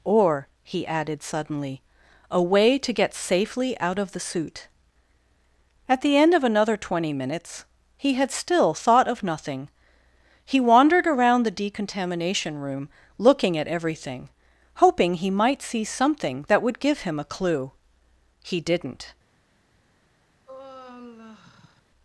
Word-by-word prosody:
Or, 180 -9 +3 0.2
he 175 -3 -7
added 155 -2 -5
suddenly, 150 -4 -7 0.5
a 180 - +2
way 205 +9 +4
to 245 - -3
get 200 -3 0
safely 225 +6 -2
out 180 +4 -2
of 195 -1 -5
the 180 - -8
suit. 170 -3 -7 1.2
At 260 0 +2
the 290 0 +2
end 310 +4 +7
of 350 - +3
another 220 -2 +2
twenty 170 -5 -4
minutes, 140 +4 -8 0.3
he 280 -1 0
had 270 0 -1
still 315 - +1
thought 235 +9 +4
of 235 -1 -4
nothing. 150 -6 -6 0.8
He 270 -1 +1
wandered 270 +9 +6
around 245 -5 +4
the 220 -2 -4
decontamination 185 -5 -4
room, 140 0 -8 0.3
looking 235 - +4
at 150 - -3
everything, 160 -5 -6 0.5
hoping 350 - +4
he 190 +2 -3
might 225 +8 +1
see 230 -3 -5
something 215 - -2
that 205 -1 +4
would 245 +2 -2
give 285 0 0
him 160 -5 -5
a 145 - -7
clue. 150 -6 -4 0.7
He 180 -2 -5
didn't. 170 +2 -5
195 Hz, 130 wpm, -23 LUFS, 160-245 Hz, 1.2 s, end